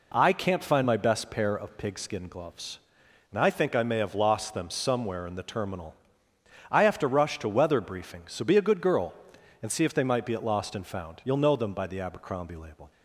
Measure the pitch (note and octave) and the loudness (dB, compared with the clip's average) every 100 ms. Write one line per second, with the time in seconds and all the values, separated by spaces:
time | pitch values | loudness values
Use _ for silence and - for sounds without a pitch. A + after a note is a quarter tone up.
0 | _ A#2 D#3 F#3+ - F3+ - C#3+ B2+ A2 | _ 2 4 4 0 -2 2 2 4 4
1 | A2+ A2 - - G#2 G2+ G2 - G#2+ F#2+ | 2 0 -2 -2 -2 -2 -8 -8 -8 -8
2 | - F#2+ F2 F2 E2+ - - - _ _ | -8 -8 -8 -12 -14 -12 -14 -14 _ _
3 | _ _ _ G2+ E3+ - D3+ B2+ A#2 A2+ | _ _ _ 2 2 2 0 2 2 0
4 | G2+ G2+ G#2+ G#2+ - G2+ F2 - - B2 | 0 2 4 2 0 -8 -6 -4 0 0
5 | A2 F2+ F2 F2+ - A#2 G2 F#2 D#2+ - | -2 -6 -6 -8 -6 -4 -4 -6 -12 -16
6 | _ _ _ _ _ - - D3+ G#3 - | _ _ _ _ _ -20 0 4 4 4
7 | C#3 C#3 D3 - A2 G#2 D#3 C#3 F#2 F#2 | 2 4 2 0 0 2 4 2 0 -10
8 | F2 F2 E2+ - A#2 G#3 F#3+ G3+ F#3 D3 | -10 -16 -14 -6 4 4 4 2 2 2
9 | F2 - - - - _ G#2+ - D#3 - | 0 -8 -20 -20 -20 _ -8 0 2 2
10 | C3 A#2+ A#2+ A2 A2 G#2 F#2+ G#2 F2+ G2 | 2 0 0 -4 0 0 -2 -8 -8 -8
11 | D#2+ E2 B2 C#3 D3 C#3+ A2 G2 F#2 F#2+ | -8 -10 -2 2 4 2 -2 -4 -6 -6
12 | F#2 F2 - F#2 F2 E2 D#2+ D#2 D2+ _ | -6 -8 -8 -8 -8 -12 -14 -18 -20 _